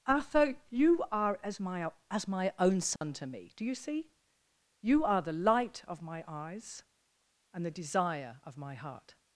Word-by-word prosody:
Arthur, 280 Hz, 0 st, +4 dB
you 305 Hz, +8 st, +5 dB
are 210 Hz, -2 st, +1 dB
as 205 Hz, 0 st, -6 dB
my 180 Hz, -4 st, -4 dB, 0.2 s
as 205 Hz, 0 st, -3 dB
my 190 Hz, 0 st, -1 dB
own 185 Hz, 0 st, +4 dB
son 155 Hz, -3 st, -1 dB
to 140 Hz, 0 st, -9 dB
me. 90 Hz, -9 st, -13 dB
Do -, -, -9 dB
you 255 Hz, +3 st, -2 dB
see? 305 Hz, +5 st, -5 dB, 0.7 s
You 275 Hz, +8 st, +5 dB
are 200 Hz, -, +4 dB
the 165 Hz, -2 st, -5 dB
light 220 Hz, +8 st, +2 dB
of 175 Hz, -2 st, -10 dB
my 165 Hz, 0 st, -9 dB
eyes 160 Hz, +8 st, -10 dB, 0.7 s
and 175 Hz, -1 st, -6 dB
the 170 Hz, -, -4 dB
desire 155 Hz, -6 st, -2 dB
of 160 Hz, -3 st, -16 dB
my 140 Hz, -1 st, -10 dB
heart. 130 Hz, -, -13 dB
185 Hz, 175 wpm, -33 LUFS, 160-230 Hz, 0.7 s, you